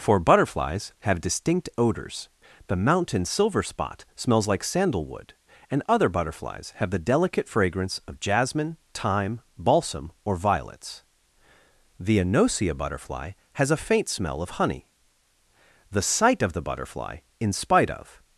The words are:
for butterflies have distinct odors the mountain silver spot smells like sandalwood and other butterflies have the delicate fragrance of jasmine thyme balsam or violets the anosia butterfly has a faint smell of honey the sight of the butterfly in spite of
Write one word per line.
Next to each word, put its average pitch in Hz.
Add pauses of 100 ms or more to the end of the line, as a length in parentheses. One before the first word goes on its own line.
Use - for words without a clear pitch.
for 104
butterflies 90
have 92
distinct -
odors - (380)
the 98
mountain 113
silver 196
spot - (120)
smells 110
like 98
sandalwood 87 (340)
and 139
other 214
butterflies 80
have 98
the 87
delicate 156
fragrance 92
of 71
jasmine 135 (180)
thyme 104 (160)
balsam 90 (100)
or 101
violets 82 (960)
the 104
anosia 92
butterfly 71 (220)
has 139
a 156
faint 220
smell 76
of 90
honey 110 (1040)
the 101
sight -
of 90
the 85
butterfly 64 (240)
in 107
spite 170
of - (140)